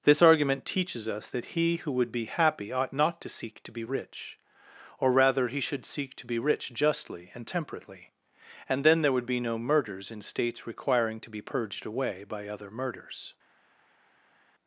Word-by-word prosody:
This 145 +2 +7
argument 145 -5 +7
teaches 175 - -2
us 105 -1 -4
that 125 -2 -6
he 170 0 +2
who 155 -3 -5
would 125 -2 +1
be 120 -2 -2
happy 155 -8 +1
ought 130 +1 -1
not 155 +4 +2
to - - -7
seek 115 -1 -7
to - - -12
be 115 0 -6
rich, 130 +4 -6 0.6
or 130 - +4
rather 130 0 +5
he 140 +4 -3
should 135 -1 -3
seek 140 -3 -5
to 125 - -10
be 120 -1 -1
rich 135 +1 0
justly 145 -10 -1
and 120 -1 -11
temperately, 170 -4 -6 0.6
and 135 +1 +1
then 160 +1 +7
there 145 -3 +4
would 125 -1 0
be 125 0 0
no 115 -1 -2
murders 115 -6 0
in 110 -2 -10
states 120 +3 -3
requiring 115 -2 0
to 115 - -13
be 105 -1 -7
purged 105 -1 -4
away 110 -4 -3
by 105 0 -7
other 105 -1 -9
murders. 125 +4 -7
125 Hz, 185 wpm, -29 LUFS, 115-145 Hz, 0.6 s, This